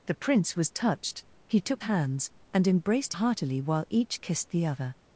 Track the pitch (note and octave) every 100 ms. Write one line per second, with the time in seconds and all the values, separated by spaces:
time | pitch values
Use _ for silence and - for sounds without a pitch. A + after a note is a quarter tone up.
0 | - E3 - C4 E3+ - D#3+ - A#3 D3+
1 | - - - - - A3 - C4 G#3+ G3
2 | C#3 C3+ - - - F#3+ F#3 F#3 G3 A#3+
3 | C4+ F3 A#3 A#3 C3+ C3 C#3 D#3 - A3+
4 | A#3+ - - E3 - E3+ E3 C3+ B2+ -
5 | _